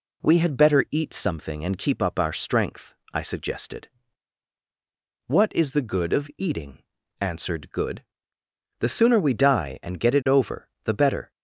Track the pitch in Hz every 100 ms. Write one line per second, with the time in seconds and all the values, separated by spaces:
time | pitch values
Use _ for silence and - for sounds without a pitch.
0 | _ _ - 170 165 131 151 147 - 156
1 | - - 98 82 - 76 82 95 143 123
2 | 95 - 80 - - 117 95 - - _
3 | _ 80 - 85 76 64 - 58 - _
4 | _ _ _ _ _ _ _ _ _ _
5 | _ _ - 147 214 - 143 147 113 95
6 | 85 123 143 - 190 98 69 69 _ _
7 | _ _ 98 82 - 82 - - 69 -
8 | _ _ _ _ _ _ _ _ 120 -
9 | 233 233 151 110 139 117 69 67 87 90
10 | 117 139 131 139 - - _ _ - 104
11 | 139 90 - _